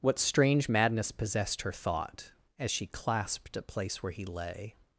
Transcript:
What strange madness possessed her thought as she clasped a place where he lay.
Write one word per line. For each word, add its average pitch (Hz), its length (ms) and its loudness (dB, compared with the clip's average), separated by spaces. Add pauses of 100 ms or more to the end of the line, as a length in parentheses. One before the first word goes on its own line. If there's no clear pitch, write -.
What 131 160 4
strange 139 540 6
madness 110 420 4
possessed 104 500 -2
her 92 120 -4
thought - 580 -4 (260)
as 123 140 -4
she - 140 -4
clasped - 720 -4
a - 40 -4
place - 400 -6
where 90 120 -6
he 98 100 -10
lay. 87 520 -8 (240)